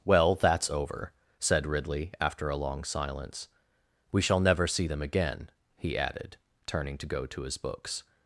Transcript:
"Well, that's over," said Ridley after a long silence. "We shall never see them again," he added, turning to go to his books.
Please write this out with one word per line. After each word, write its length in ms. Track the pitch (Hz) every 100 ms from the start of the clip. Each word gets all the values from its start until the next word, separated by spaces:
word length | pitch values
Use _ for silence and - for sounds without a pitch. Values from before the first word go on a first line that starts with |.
"Well, 320 | - 92 82
that's 340 | 95 87 85 -
over," 440 | 73 71 - - _ _ _
said 280 | - 80 73
Ridley 460 | 76 76 73 85 -
after 280 | 76 - 73
a 80 | 71
long 280 | 69 69
silence. 640 | 69 78 71 67 69 - - _ _ _ _ _ _
"We 80 | 101
shall 200 | - 95
never 260 | 92 87 85
see 200 | -
them 180 | 85 73
again," 460 | 73 98 82 - - _ _ _
he 200 | 85 58
added, 400 | 67 - - - _ _ -
turning 300 | 80 69 71
to 80 | -
go 200 | 73 65
to 160 | -
his 140 | 67 -
books. 460 | 65 - - - _ _